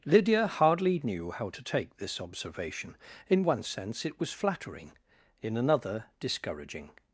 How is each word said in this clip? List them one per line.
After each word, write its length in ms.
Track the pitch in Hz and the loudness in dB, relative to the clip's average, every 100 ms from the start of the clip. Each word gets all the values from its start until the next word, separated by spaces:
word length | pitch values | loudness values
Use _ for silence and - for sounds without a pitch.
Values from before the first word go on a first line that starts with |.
Lydia 440 | 143 196 202 220 220 | 8 6 8 4 2
hardly 520 | - 156 170 185 180 | 4 4 6 2 2
knew 260 | 131 90 85 | 0 -2 -4
how 220 | - 104 | -6 -6
to 100 | - | -6
take 380 | 127 139 85 _ | -2 -2 -2 _
this 240 | 98 - | -8 -8
observation. 720 | 90 87 87 80 85 - - - - - - | -10 -8 -10 -6 -8 -8 -12 -16 -20 -20 2
In 160 | 185 | 4
one 200 | 175 131 | 4 0
sense 420 | - - 98 117 156 | -2 -6 -6 -4 -6
it 120 | - | -4
was 140 | 160 | -6
flattering, 640 | - 202 175 - 76 76 _ _ _ _ _ | 0 -2 -2 -10 -12 -14 _ _ _ _ _
in 160 | 110 113 | -4 0
another 480 | 131 151 95 107 - _ | 4 2 2 -6 -8 _
discouraging. 720 | 135 - 104 76 73 78 73 - _ | -6 -6 -6 -8 -10 -14 -14 -20 _